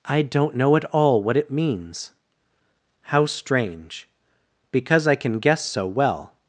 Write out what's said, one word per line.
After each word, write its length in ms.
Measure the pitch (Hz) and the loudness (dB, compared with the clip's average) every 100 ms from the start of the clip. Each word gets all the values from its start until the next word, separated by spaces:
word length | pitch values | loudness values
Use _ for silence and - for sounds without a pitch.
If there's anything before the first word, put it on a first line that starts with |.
"I 160 | - 147 | 0 0
don't 340 | 143 143 151 | 2 0 0
know 200 | 123 135 | 2 4
at 100 | 156 | 4
all 360 | - 156 147 117 | 2 2 4 4
what 160 | 101 127 | 2 0
it 140 | 151 | 0
means!" 600 | 139 160 98 85 85 - _ _ _ _ _ _ _ _ _ | -4 -2 -4 -8 -16 -18 _ _ _ _ _ _ _ _ _
"How 240 | - 147 | -2 0
strange! 840 | 151 - - 131 107 82 82 - - _ _ _ _ _ _ | 0 -4 -2 -2 -2 -8 -16 -20 -20 _ _ _ _ _ _
Because 340 | 131 127 160 151 | -4 2 2 2
I 100 | 139 | 0
can 240 | 127 110 | 0 0
guess 240 | 139 160 | 0 0
so 220 | - - 95 | -4 -6 -4
well." 480 | 104 139 80 73 _ | 0 -2 -2 -10 _